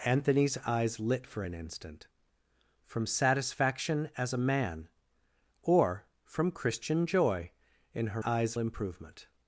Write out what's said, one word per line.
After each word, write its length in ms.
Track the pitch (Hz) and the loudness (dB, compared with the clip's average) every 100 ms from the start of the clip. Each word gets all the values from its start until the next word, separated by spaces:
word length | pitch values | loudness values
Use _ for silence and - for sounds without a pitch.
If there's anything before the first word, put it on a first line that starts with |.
Anthony's 540 | 120 135 139 139 143 - | 4 2 4 4 4 0
eyes 340 | - 117 117 113 | 0 2 0 0
lit 280 | 110 127 - | 0 0 -2
for 160 | 107 | -6
an 100 | 95 | -6
instant, 540 | 85 82 - 82 78 - _ _ _ _ _ _ _ _ | -6 -10 -10 -14 -14 -20 _ _ _ _ _ _ _ _
from 180 | 117 | -4
satisfaction 1040 | 110 - 135 135 127 - 131 131 - 151 151 - | -2 2 2 2 -2 0 0 0 -2 -2 -2 -4
as 160 | 127 | -2
a 60 | 123 | 0
man, 500 | 127 139 104 80 78 _ _ _ _ _ _ _ | 2 2 0 -4 -12 _ _ _ _ _ _ _
or 440 | - 175 101 90 _ _ | 4 4 4 0 _ _
from 260 | _ - 175 | _ -2 -2
Christian 520 | 180 120 - - 160 | 0 -4 -4 -2 0
joy 460 | 170 190 143 90 85 _ _ _ _ | 2 2 2 0 -6 _ _ _ _
in 160 | - 113 | -6 -4
her 140 | 110 | -2
eyes 340 | 113 117 113 117 | -2 0 0 0
improvement. 720 | 113 - 98 90 80 - - _ | -4 -4 -6 -6 -16 -18 -20 _